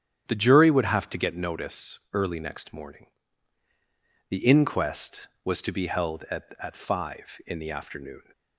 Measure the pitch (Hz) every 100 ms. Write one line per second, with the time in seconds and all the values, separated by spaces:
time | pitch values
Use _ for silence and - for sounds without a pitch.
0 | _ _ - 110 113 143 160 139 104 110
1 | - 90 90 85 87 78 73 - - -
2 | _ 101 95 82 78 - - 80 73 -
3 | - _ _ _ _ _ _ _ _ _
4 | _ _ _ 95 117 147 143 95 76 -
5 | - - - _ - 90 - 92 90 90
6 | 85 80 - 85 _ - 87 - - 92
7 | 80 73 - - - 85 78 73 - 73
8 | 69 65 _ _ _